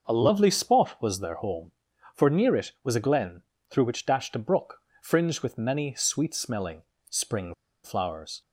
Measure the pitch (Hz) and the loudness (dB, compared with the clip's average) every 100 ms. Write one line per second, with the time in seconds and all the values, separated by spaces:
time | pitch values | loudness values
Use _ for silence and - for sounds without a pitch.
0 | - 117 123 202 202 - - 247 - - | 0 2 4 4 4 2 4 4 4 -2
1 | 113 92 87 82 104 85 85 _ _ _ | -4 -2 -6 -6 -6 -6 -10 _ _ _
2 | - - 143 160 247 131 - _ 131 117 | -20 2 4 4 2 2 -2 _ -2 0
3 | 131 147 95 87 _ _ _ - 120 - | 2 0 -2 -10 _ _ _ 0 2 0
4 | - 131 - 123 110 185 - - _ _ | 0 -2 -2 -8 0 0 -2 -20 _ _
5 | - 165 170 151 - - 113 143 147 117 | 0 2 2 -2 -6 -4 -2 -2 -4 -2
6 | - - 156 - - 110 90 78 _ _ | -4 0 -2 -4 -4 -4 -4 -8 _ _
7 | _ - - 107 90 82 _ _ - 104 | _ -8 -4 -4 -6 -12 _ _ -6 -2
8 | 90 80 80 - _ | -2 -6 -12 -16 _